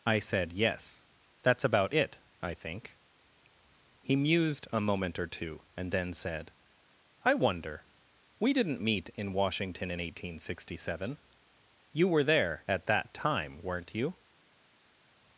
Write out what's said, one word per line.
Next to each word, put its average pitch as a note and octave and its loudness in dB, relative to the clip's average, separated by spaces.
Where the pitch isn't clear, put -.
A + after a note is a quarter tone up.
I A2 4
said, F#2 0
"Yes, G2 -2
that's B2 4
about A2 4
it, - 0
I F2 -4
think." - -10
He - 2
mused D#3 2
a A2 2
moment G2 0
or F2+ -2
two D#2+ -8
and F#2 -4
then F2+ -2
said, D#2+ -6
"I B3+ 6
wonder F2 0
we C4 2
didn't G#3 2
meet G#2 0
in G2 -4
Washington F#2+ -2
in F2 -4
eighteen E2+ -8
sixty - -8
seven; F#2+ -6
you F3 4
were D3+ 4
there A2+ 2
at F#2+ 0
that G#2 2
time, D#2+ -4
weren't F2+ -6
you?" C3+ -2